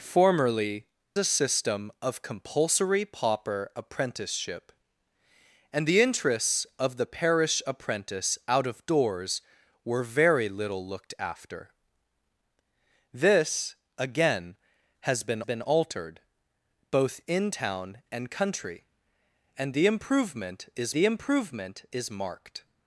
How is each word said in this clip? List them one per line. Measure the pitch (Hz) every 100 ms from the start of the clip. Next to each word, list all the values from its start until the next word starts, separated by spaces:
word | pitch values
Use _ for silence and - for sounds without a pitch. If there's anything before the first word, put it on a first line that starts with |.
Formerly, | - 175 185 175 127 110 104 104 _ _ _ 202
a | 196
system | - 135 - 120 101 104 -
of | 131 -
compulsory | - 107 - 147 160 - 190 196
pauper | 208 - 117 107 - 101 98 -
apprenticeship, | - - 131 117 98 - - 85 _ _ _ _ _ _ _ _ _ _ _
and | 147 156
the | 185
interests | 254 240 147 113 - - - -
of | 131 123
the |
parish | 117 - 165 165 160 - -
apprentice | 135 - 107 98 95 - - -
out | 127 131
of | 110 -
doors | 156 117 90 95 - _ _ _ _
were | 117 123
very | 120 123 170 143 107
little | 98 104 95 92
looked | 95 _ -
after. | 92 85 - 85 - _ _ _ _ _ _ _ _ _ _ _ _ _ _
This, | 123 170 196 151 - - - _ -
again, | 131 117 160 104 87 92 _ _ _ _
has | - 123
been | - 113
been | 107 117
altered, | 117 156 156 - 80 82 _ _ _ _ _ _ _
both | 139 131 - -
in | 180 208
town | - 107 95 92 98 _
and | 120 123
country, | - 196 190 101 85 _ _ _ _ _ _ _ -
and | 139 135
the | 190
improvement | 214 - 277 220 123 92 92 -
is | - 120
the | 147
improvement | 202 226 - 285 214 117 95 98 -
is | 123 117
marked. | 101 98 85 - - _ _